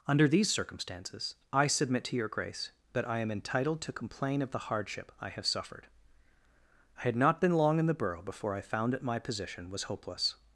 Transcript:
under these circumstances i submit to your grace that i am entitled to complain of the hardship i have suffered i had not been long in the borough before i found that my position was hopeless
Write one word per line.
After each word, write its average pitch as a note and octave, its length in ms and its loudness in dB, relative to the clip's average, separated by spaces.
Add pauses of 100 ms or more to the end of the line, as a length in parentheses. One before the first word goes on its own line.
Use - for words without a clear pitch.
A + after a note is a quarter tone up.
under D3 200 6
these F3+ 220 4
circumstances - 840 -6 (180)
i C#3+ 140 4
submit B2+ 380 2
to - 100 -4
your A2+ 120 0
grace - 440 -6 (220)
that A#2+ 140 0
i A#2 120 0
am A2 100 0
entitled C3+ 520 0
to - 120 -6
complain C#3 480 -2
of B2+ 100 -2
the - 140 -6
hardship G#2+ 460 -4 (100)
i G2+ 80 -6
have - 160 -10
suffered - 420 -2 (1080)
i - 60 -12
had A#2+ 120 2
not C#3+ 260 4
been F3+ 120 6
long D#3 260 6
in D#3+ 60 4
the D#3+ 80 4
borough F2+ 300 -2
before G2+ 320 -4
i G2 60 -4
found A2+ 320 0
that C3+ 100 -2
my A#2 160 -2
position F#2 500 -6
was G2 140 -6
hopeless - 520 -4 (200)